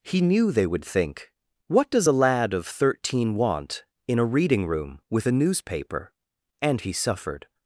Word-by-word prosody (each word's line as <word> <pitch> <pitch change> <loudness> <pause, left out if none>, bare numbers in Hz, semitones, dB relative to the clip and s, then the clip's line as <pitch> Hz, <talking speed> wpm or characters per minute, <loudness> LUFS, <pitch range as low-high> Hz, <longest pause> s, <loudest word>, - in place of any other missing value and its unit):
He 185 -1 -1
knew 200 +5 +4
they 95 - +2
would 85 +1 -4
think: 70 - -3 0.4
"What 260 - +3
does 240 - +3
a 155 - +6
lad 130 -5 +3
of 90 -3 -3
thirteen 125 -5 0
want 105 -11 -2 0.2
in 120 -2 +1
a 120 - +4
reading 120 - +2
room 75 -4 -5
with 110 0 -1
a - - +3
newspaper?" 155 +8 -2 0.5
and 140 -6 +1
he 95 - -6
suffered. - - -3
125 Hz, 170 wpm, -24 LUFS, 95-160 Hz, 0.5 s, a